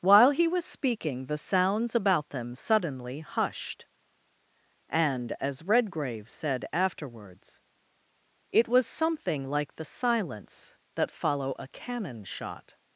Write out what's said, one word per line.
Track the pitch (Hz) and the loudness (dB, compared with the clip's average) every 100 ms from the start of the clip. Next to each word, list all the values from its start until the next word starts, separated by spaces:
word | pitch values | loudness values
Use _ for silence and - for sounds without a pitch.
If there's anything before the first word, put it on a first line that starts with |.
While | 180 202 254 | 10 10 8
he | 285 339 | 6 2
was | 359 | 0
speaking | - - 254 226 156 127 131 | -4 -2 0 0 -2 -4 -4
the | 151 | -6
sounds | - 185 185 208 233 | 0 2 2 2 0
about | 233 196 170 - | 0 2 0 0
them | 131 120 | -6 -6
suddenly | 123 - 214 175 131 123 139 | -8 0 2 2 -4 -6 -8
hushed, | 156 - 175 - - - - _ _ _ _ _ _ _ _ _ _ | -6 -2 -2 -4 -10 -12 -16 _ _ _ _ _ _ _ _ _ _
and, | 156 156 127 120 - | 0 2 0 -4 -4
as | 143 131 | -4 -4
Redgrave | 170 233 220 165 139 113 104 | 2 2 2 -4 -4 -6 -10
said | - 156 131 - | -6 -2 -2 -2
afterwards, | 165 185 - 135 117 101 90 - - _ _ _ _ _ _ _ _ _ | 0 0 -2 -10 -10 -14 -16 -20 -20 _ _ _ _ _ _ _ _ _
it | 220 226 | 2 4
was | 247 240 | 2 2
something | - 320 320 - 147 135 | -2 0 0 -2 -2 0
like | 147 147 | -2 -2
the | - | -8
silence | 156 - 247 233 170 107 - - - _ _ | -10 -2 0 0 0 -6 -10 -18 -18 _ _
that | - 160 | -2 -2
follow | - 165 143 135 - | 0 0 0 -2 -4
a | 131 | -8
cannon | - - 240 175 117 | -10 -6 -4 -4 -8
shot. | 98 - 107 - - - _ | -10 -8 -8 -8 -14 -20 _